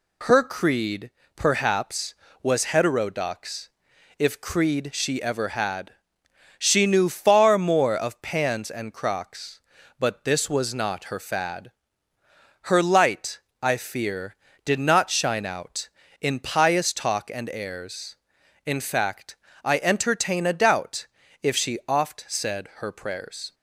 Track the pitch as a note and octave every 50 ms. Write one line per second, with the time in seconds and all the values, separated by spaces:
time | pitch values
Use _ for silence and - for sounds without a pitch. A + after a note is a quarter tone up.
0 | _ _ _ _ - - A#3+ C4+ C4 C4 - - F#3+ D#3+ C3+ A#2+ A2 G#2+ G#2 G2+
1 | A2 B2 _ _ _ _ _ - - D#3 C3 - C#3 A#2 G2+ G2 A#2+ _ - -
2 | - - - _ _ - - _ - C3 B2+ A#2+ - - - D#3+ E3+ E3+ C3+ A#2+
3 | G#2+ G2+ F#2+ G2+ F#2 F2 F2+ _ - - - - - _ _ _ _ _ _ _
4 | _ _ _ _ D3 C#3 - _ - - - E3+ E3 D#3 D3 C#3+ C3+ C#3+ - -
5 | - - C3+ B2 - A#2+ A#2 A2+ A2 G2 - A#2+ G#2+ G2+ F#2+ F#2+ F#2 - _ _
6 | _ _ _ _ _ _ _ _ _ _ _ _ - - - G3+ G3+ G3 F#3+ F#3+
7 | F#3 F3 - - - G#3 G3+ G#3+ G#3+ A3 G#3+ G3 F3+ F3 E3 D#3 C#3 A#2+ G#2+ G#2
8 | A2 A#2+ - _ - - - D#3 D3+ C3+ A#2 A2 G#2+ - - A#2 A2+ A2 _ -
9 | - A#2 G2 F#2 F2+ _ - - - - - _ _ _ _ _ - - _ _
10 | B2+ A#2+ G#2 _ _ C3+ C#3+ D3+ - - D3+ C3+ C3 A#2 A#2+ B2+ A2 G#2 F#2+ F2
11 | - - G#2 G2 - - - F#2+ F#2 F2 F2+ F#2 F#2 A#2+ _ _ _ _ _ _
12 | _ _ _ _ _ _ _ _ _ _ _ _ - - F#3+ F3 E3+ F3 F#3 F#3+
13 | F3+ C3 G2+ - - - - - _ _ _ _ - B2+ B2+ A#2+ - - - B2+
14 | A2+ G2+ F#2+ F#2 F#2 G#2 - _ _ _ _ _ _ - C#3 C3+ C#3 D3+ D#3+ F#3
15 | - - - - - C3 A2+ G#2+ G2+ F#2+ F#2 F2+ F2 - _ - - - _ _
16 | _ _ _ _ - C#3+ C#3 B2 - - - D#3 D#3 E3 E3+ F3+ E3+ - - -
17 | - B2 G#2 G#2 - - - B2 A#2 - - G#2+ G2+ F#2+ F2+ F2+ F2+ F#2+ - -
18 | - - - _ _ _ _ _ _ _ _ _ _ D3 C#3 C#3 - - - B2
19 | G#2 G2 F#2+ - _ - - _ _ _ _ - - C3+ C#3+ C#3+ D#3 E3+ G3+ G3+
20 | - A#3 A#3 - - F#3+ F#3 F3 F3 F3 F3+ E3+ A3 A3+ E3+ G#2+ - - - -
21 | - _ _ _ _ _ _ _ - C#3 B2+ - - C3+ A#2 - _ - C3+ C#3+
22 | D3+ - - - - - - - - A2 G2+ G2 F#2+ - - - - G#2 - -
23 | - G#2+ F#2+ F#2 F#2+ - - - - - _ _